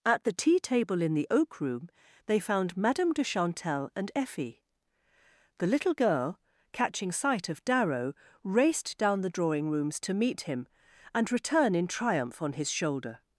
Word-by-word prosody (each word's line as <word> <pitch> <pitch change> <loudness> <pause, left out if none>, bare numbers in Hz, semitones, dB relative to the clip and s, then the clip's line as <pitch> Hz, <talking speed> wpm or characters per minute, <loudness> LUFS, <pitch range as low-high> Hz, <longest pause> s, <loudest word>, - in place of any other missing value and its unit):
At 235 0 +4
the 230 - +1
tea 335 +4 +5
table 230 - 0
in 165 -1 +1
the 150 -1 0
oak 315 - +2
room 130 +2 -4 0.4
they 215 0 +3
found 190 -4 -1
Madame 265 - +2
de 295 -2 +1
Chantelle 170 - -2
and 195 +1 -4
Effie. 155 - -4 1.0
The 175 - +1
little 295 - +3
girl, 200 - +1 0.3
catching 210 -6 -1
sight 240 -5 0
of 160 0 -7
Darrow, 145 - +1 0.3
raced 250 +11 +2
down 200 -2 +2
the 190 0 -2
drawing 155 -4 0
rooms 150 0 -1
to 190 - -3
meet 235 +6 0
him, 130 -5 -6 0.5
and 230 0 +1
return 245 - +3
in 175 +1 +2
triumph 180 - -1
on 150 -3 -3
his 145 0 -2
shoulder. 135 -7 -2
190 Hz, 165 wpm, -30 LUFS, 150-245 Hz, 1.0 s, tea